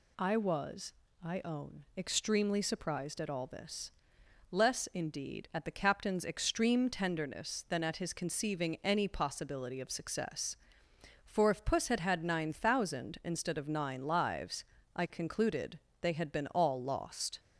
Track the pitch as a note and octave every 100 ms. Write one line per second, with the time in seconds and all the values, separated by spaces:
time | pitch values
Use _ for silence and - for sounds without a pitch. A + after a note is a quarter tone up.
0 | _ - F#3 A3+ G3+ D#3 - G3 - -
1 | _ _ E3+ F#3 E3+ D3+ C#3+ D3 - -
2 | F3+ - - G#3+ G#3 G3+ G3 - - C#3+
3 | C#3+ - D3+ C3+ C3 - - - - -
4 | _ - - - - F3+ A3+ B3+ - F#3
5 | D#3+ D3 C3+ - - E3 E3+ - G3 G3+
6 | G#3 F#3 - - - - A3+ A#3+ B3+ -
7 | F#3+ E3 D3 G2 - - - F3 D#3+ D#3
8 | F3+ - F3 - G#3+ F3+ E3 D#3+ G3 G#3
9 | G3+ - D3 - C#3+ C#3 B2 C3 B2+ -
10 | - - - - - - - - - -
11 | - - - - G#3+ G3+ - E4+ - A#3
12 | F3 F3+ E3+ E3 D#3 - A3 C4 F3+ C3
13 | G#2 - - E3+ - D#3 C#3+ D3+ C#3+ C3
14 | C#3 E3+ C3 D#2 E2+ - - - _ -
15 | F3 - E3 - A3+ D#3 D#2 D#3 _ _
16 | E3+ D#3 D#3 D3+ C#3+ F3 D#3+ C3 B2+ C3+
17 | - - - - _